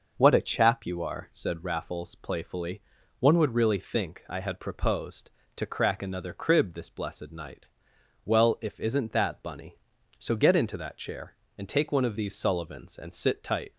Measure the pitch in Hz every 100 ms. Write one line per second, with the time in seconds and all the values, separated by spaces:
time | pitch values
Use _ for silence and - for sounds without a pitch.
0 | _ - 135 127 - - 113 120 87 87
1 | 80 78 82 - 95 82 87 82 - 87
2 | 87 - - 87 82 90 85 95 _ _
3 | _ _ 131 170 147 117 113 101 - 117
4 | 87 - - 95 95 95 - - 120 92
5 | 80 - - _ _ - 107 - 110 98
6 | 98 92 90 - - 165 101 85 - -
7 | 78 - 78 80 71 - _ _ _ _
8 | _ _ - 110 117 110 107 - 110 135
9 | 113 113 95 - 85 73 78 - _ _
10 | _ _ - 110 143 185 117 87 76 -
11 | - 69 78 _ _ - 101 143 151 143
12 | 123 107 101 - 107 90 80 69 - -
13 | 85 - 131 - - 101 71